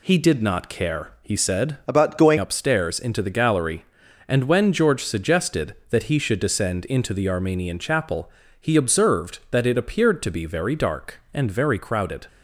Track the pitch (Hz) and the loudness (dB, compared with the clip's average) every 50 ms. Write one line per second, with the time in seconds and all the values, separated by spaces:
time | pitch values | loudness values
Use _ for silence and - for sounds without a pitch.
0 | _ - 185 170 143 165 151 117 107 104 92 87 - - - - 95 82 80 78 | _ 4 2 4 6 4 2 4 0 0 -2 -2 -6 -8 -8 -4 -4 -4 -4 -6
1 | 76 - - _ _ - 104 95 - - 92 95 123 156 143 - _ - 123 151 | -8 -12 -18 _ _ -4 -2 -2 0 0 0 0 -2 -2 -4 -8 _ 2 4 4
2 | 156 151 - - 160 156 151 110 95 - - - - 143 123 101 87 82 - - | 4 4 4 6 6 6 6 4 0 -4 -6 -4 0 0 0 2 0 -2 -4 -4
3 | - 120 107 117 95 98 90 117 120 120 104 90 82 80 82 80 - _ _ _ | -6 -4 -4 -2 -4 -2 0 2 2 2 2 2 0 -2 -6 -8 -12 _ _ _
4 | _ - _ _ - - 127 139 127 131 165 196 208 208 165 - 160 151 139 127 | _ -20 _ _ -6 0 0 0 2 4 2 4 4 2 2 4 4 4 2 2
5 | - - - 107 95 - 165 175 - - - 82 76 - - - _ _ - 113 | -2 -4 -4 -4 0 2 0 0 0 -2 -4 -4 -6 -6 -10 -20 _ _ -2 -2
6 | - - 151 147 - - 117 90 101 98 - - 104 90 90 90 87 - 135 131 | 0 0 -2 -2 0 -2 -2 -2 0 -2 0 0 -2 -2 -2 -4 -4 -2 -2 -2
7 | 117 - 101 95 98 95 92 90 95 92 92 92 90 87 85 85 - - 156 160 | -2 -2 -4 -2 -2 -2 -2 -2 -2 -2 -2 -4 -4 -4 -6 -8 -4 -2 -2 -2
8 | 156 - - 82 78 - _ _ _ - - _ _ - 160 156 135 123 - 190 | -2 -4 -6 -6 -6 -10 _ _ _ -20 -20 _ _ 2 2 2 2 2 2 2
9 | 214 214 123 85 82 - - - - - - 123 120 123 120 123 117 - - - | 2 2 2 0 -2 -8 -14 -18 -10 -2 -2 0 0 2 0 0 -4 -4 -2 2
10 | 233 233 190 147 - 104 82 85 80 80 85 80 82 113 156 151 - 90 78 65 | 2 2 2 0 -4 -6 -6 -6 -6 -6 -6 -4 -4 -4 -2 -2 -2 -2 -2 -6
11 | - - - - _ _ - - 139 107 90 113 143 151 120 92 - - 117 107 | -10 -16 -18 -20 _ _ -4 -2 -2 -2 0 0 0 0 0 -2 -2 -4 -4 -2
12 | 98 82 73 69 - - _ _ | -2 -4 -6 -12 -14 -20 _ _